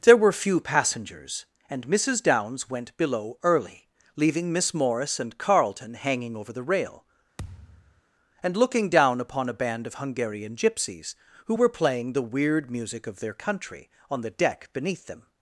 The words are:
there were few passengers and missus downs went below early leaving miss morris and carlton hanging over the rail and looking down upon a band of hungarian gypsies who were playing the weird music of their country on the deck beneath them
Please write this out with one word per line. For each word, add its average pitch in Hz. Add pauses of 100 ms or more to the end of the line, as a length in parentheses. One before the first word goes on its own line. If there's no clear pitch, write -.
there 240
were 208
few 185
passengers 107 (240)
and 127
missus 208
downs 123
went 120
below 120
early 156 (280)
leaving 160
miss 175
morris 131
and 117
carlton 120
hanging 120
over 107
the 123
rail 160 (1400)
and 180
looking 233
down 135
upon 127
a 117
band 117
of 117
hungarian 113
gypsies 113 (320)
who 226
were 233
playing 127
the 123
weird 143
music 117
of 104
their 107
country - (200)
on 131
the 113
deck -
beneath 165
them 82 (160)